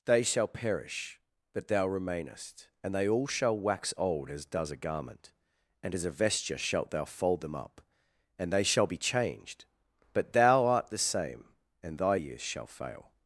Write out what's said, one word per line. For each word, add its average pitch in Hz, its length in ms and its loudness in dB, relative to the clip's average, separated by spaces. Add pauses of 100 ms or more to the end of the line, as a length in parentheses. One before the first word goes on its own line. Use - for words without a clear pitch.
They 120 180 4
shall 113 240 0
perish, - 720 -6 (320)
but 87 140 -6
Thou 98 200 2
remainest, 90 800 -6 (140)
and 98 100 -4
they 98 140 0
all 120 200 2
shall 117 300 0
wax 101 400 -2
old 80 320 0
as 73 160 -8
does 80 260 -4
a 69 60 -8
garment, 76 540 -8 (520)
and 90 100 -4
as 90 120 -4
a 87 60 -2
vesture 90 460 0
shalt - 340 -2
Thou 73 140 -2
fold 90 380 0
them 76 140 -8
up, - 260 -12 (560)
and 90 160 -2
they 101 100 4
shall 104 240 4
be 87 100 -6
changed; - 680 -4 (480)
but - 200 0
Thou 123 320 8
art 123 240 2
the 107 80 -6
same, 67 520 -4 (340)
and 80 140 -8
Thy 95 180 4
years 71 280 -2
shall - 260 -8
fail.' - 440 -12 (140)